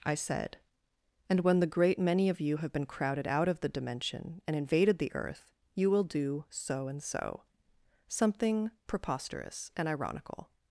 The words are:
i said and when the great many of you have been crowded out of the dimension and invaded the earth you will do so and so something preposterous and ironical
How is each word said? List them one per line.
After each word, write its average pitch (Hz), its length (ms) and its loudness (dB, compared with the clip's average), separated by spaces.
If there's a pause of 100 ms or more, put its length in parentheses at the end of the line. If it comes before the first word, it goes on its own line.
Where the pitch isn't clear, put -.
i 151 120 0
said - 420 -4 (720)
and 185 100 6
when 180 200 6
the 175 80 4
great 175 300 4
many 185 320 4
of 175 100 -2
you 151 180 0
have 156 140 -6
been 147 140 -2
crowded 139 420 -2
out 151 200 2
of 175 140 0
the 147 80 0
dimension 127 760 -6
and 156 80 0
invaded 160 440 4
the 147 160 -2
earth - 360 -8 (220)
you 190 160 2
will 202 140 4
do 147 460 -2
so 135 380 -4
and 143 140 -6
so - 420 -6 (640)
something 220 640 0 (140)
preposterous - 920 -6
and 160 120 -2
ironical - 640 -6 (180)